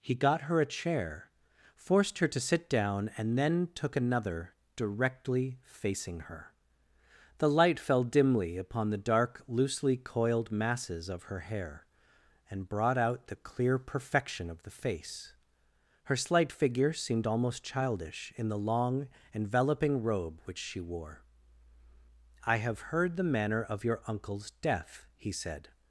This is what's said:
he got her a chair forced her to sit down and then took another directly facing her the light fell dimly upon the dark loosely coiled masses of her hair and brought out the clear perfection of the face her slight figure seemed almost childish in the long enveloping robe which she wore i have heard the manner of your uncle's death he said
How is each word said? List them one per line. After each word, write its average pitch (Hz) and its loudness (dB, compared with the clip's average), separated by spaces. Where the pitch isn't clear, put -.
he 131 -2
got 143 4
her 165 2
a 151 6
chair 107 -4
forced - 2
her 170 4
to 139 -2
sit 165 0
down 101 2
and 113 0
then 165 2
took - -4
another 107 0
directly 127 -2
facing 92 -6
her - -16
the 151 4
light 160 6
fell 127 4
dimly 120 4
upon 107 -2
the 104 0
dark 117 2
loosely 131 2
coiled 117 0
masses 107 -2
of 90 -6
her 95 -8
hair 90 -8
and 95 -8
brought 117 2
out 120 0
the 101 -10
clear 127 0
perfection 131 -4
of 82 -12
the - -14
face - -8
her 135 0
slight 170 2
figure 135 2
seemed 113 0
almost 117 0
childish 113 -4
in 110 -2
the 104 -2
long 123 0
enveloping 127 2
robe 87 -2
which 90 -10
she - -8
wore 85 -10
i 113 2
have 110 -4
heard 170 0
the 180 0
manner 110 0
of 107 -6
your 113 0
uncle's 104 -8
death - -4
he - -8
said 76 -8